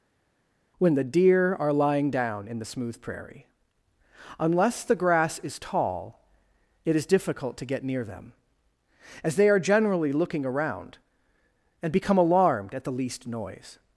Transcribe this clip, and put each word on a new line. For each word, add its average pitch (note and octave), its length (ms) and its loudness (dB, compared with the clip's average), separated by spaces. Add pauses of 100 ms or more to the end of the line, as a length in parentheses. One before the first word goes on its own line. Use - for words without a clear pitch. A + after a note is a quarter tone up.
(760)
When F3 180 4
the C#3 80 0
deer F#3 520 4
are D3 180 0
lying C#3+ 380 2
down A2+ 360 -4
in A#2 120 -8
the A2 60 -8
smooth A#2 340 -8
prairie, - 480 -14 (960)
unless F3 420 0
the A3+ 140 2
grass E3 420 0
is - 200 -12
tall, G#2 680 -6 (640)
it D#3+ 100 2
is D3 80 0
difficult D#3 540 -2
to C3 80 -12
get B2+ 180 -4
near C3 200 -4
them, G2+ 280 -16 (920)
as D#3+ 140 -2
they G#3 140 6
are G3+ 100 6
generally F#3 520 2
looking D3+ 340 -2
around, B2+ 500 -6 (840)
and D#3+ 100 -4
become F#3+ 240 2
alarmed E3 580 4
at C3+ 100 -10
the C#3+ 80 -6
least B2+ 340 -6
noise. A2 520 -10 (180)